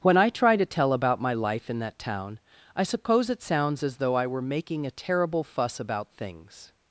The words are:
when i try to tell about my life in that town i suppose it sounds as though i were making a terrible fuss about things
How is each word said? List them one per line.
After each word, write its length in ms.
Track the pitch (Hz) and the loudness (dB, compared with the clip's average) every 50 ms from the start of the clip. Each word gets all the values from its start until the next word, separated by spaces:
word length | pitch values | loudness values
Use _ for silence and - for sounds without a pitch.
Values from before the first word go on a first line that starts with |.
when 160 | - 185 175 | 6 6 6
i 140 | 185 202 233 | 6 4 4
try 260 | - - 262 233 226 | 2 4 4 4 4
to 80 | 202 190 | 4 0
tell 280 | - - 165 139 135 135 | -2 0 0 2 2 2
about 280 | 123 131 123 127 107 | 2 2 2 2 2
my 140 | 120 127 120 | 0 -2 -2
life 340 | 113 110 107 110 113 - - | 0 0 -2 -2 -4 -4 -6
in 80 | 120 | -4
that 220 | 117 113 110 - - | -4 -4 -6 -8 -10
town 400 | - 117 104 98 95 101 107 107 _ _ - - - - - | -8 -6 -6 -6 -6 -8 -10 -14 _ _ -20 -20 -20 -10 -4
i 60 | - | -4
suppose 480 | 190 - - 220 _ - 226 240 247 233 | -2 -2 -4 -6 _ 2 2 2 2 0
it 140 | 247 - - | -4 -6 -2
sounds 400 | - 170 147 147 147 147 135 147 | -2 0 0 2 0 0 -2 -2
as 140 | 139 123 | -4 -2
though 180 | - 139 127 127 | -2 0 0 2
i 100 | 123 127 | 2 0
were 160 | 127 127 131 | 0 -2 -4
making 460 | 127 131 139 156 160 - 165 151 147 | -4 -2 -4 -4 -4 -4 -6 -4 -4
a 40 | 131 | -6
terrible 520 | - - - - 180 180 175 165 165 165 156 | -8 -10 -4 -2 0 0 0 0 0 -4 -4
fuss 360 | - - - 123 120 - - | -4 -2 -2 -2 -2 -2 -8
about 320 | 117 104 113 104 107 _ | -6 -4 -4 -6 -6 _
things 640 | _ - 117 98 85 82 82 101 - - - - _ _ _ _ | _ -12 -10 -10 -10 -16 -20 -20 -20 -20 -20 -20 _ _ _ _